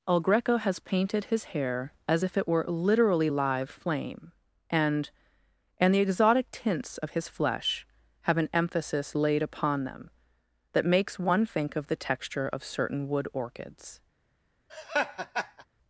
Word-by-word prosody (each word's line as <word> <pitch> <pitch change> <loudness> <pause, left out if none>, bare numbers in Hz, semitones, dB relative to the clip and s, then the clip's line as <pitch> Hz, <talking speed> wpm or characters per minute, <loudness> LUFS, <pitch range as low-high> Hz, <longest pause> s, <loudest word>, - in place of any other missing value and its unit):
El 175 -1 +5
Greco 225 +8 +4
has 200 -5 -1
painted 195 +2 -1
his 225 -1 -1
hair 130 -1 -2
as 165 +4 +3
if 185 +1 -2
it 195 - +1
were 165 -1 +2
literally 175 -1 +4
live 135 -2 0
flame 170 +1 -5 0.4
and 150 -2 +1 0.7
and 185 +1 +6
the - - +5
exotic 220 +6 +4
tints 205 -8 -3
of 155 -1 -6
his 165 0 -3
flesh - - -1 0.4
have 170 -1 +2
an 160 -1 +1
emphasis 170 -4 -1
laid 150 0 +2
upon 145 -2 -1
them - - -11 0.6
that - - +3
makes 185 +2 +2
one 180 +4 +3
think 150 -8 -3
of 145 -1 -5
the 160 - 0
texture 135 0 -3
of 135 - -6
certain 140 0 -3
wood 140 0 -1
orchids. 125 -3 -9
165 Hz, 145 wpm, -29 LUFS, 145-190 Hz, 0.7 s, and